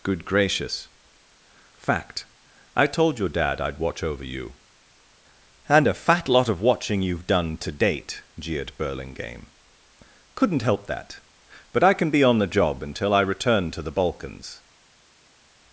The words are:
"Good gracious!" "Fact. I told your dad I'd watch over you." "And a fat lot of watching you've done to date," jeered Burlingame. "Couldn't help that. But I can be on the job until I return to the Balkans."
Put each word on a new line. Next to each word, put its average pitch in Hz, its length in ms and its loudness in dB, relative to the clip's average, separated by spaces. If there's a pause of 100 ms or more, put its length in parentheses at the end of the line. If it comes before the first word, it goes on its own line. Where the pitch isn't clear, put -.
"Good 87 220 -4
gracious!" 95 640 -2 (880)
"Fact. - 480 -4 (500)
I 143 120 2
told 160 320 0
your 98 100 0
dad 73 320 -2
I'd 71 160 -4
watch 78 240 -4
over 73 220 -4
you." 64 320 -10 (1120)
"And 147 180 6
a 98 80 4
fat 170 360 0
lot 123 180 6
of 92 140 -2
watching 107 400 2
you've 87 240 -2
done 85 320 0
to - 140 -6
date," 76 520 -2 (140)
jeered 78 400 -6
Burlingame. 65 760 -8 (840)
"Couldn't 175 260 0
help 107 240 0
that. - 340 -10 (540)
But - 100 4
I 190 80 6
can 175 180 0
be 143 140 4
on 120 140 6
the 101 100 4
job 80 340 2
until 85 320 -2
I 98 60 6
return 95 520 0
to 85 100 -8
the 76 100 -6
Balkans." 73 720 -4 (1120)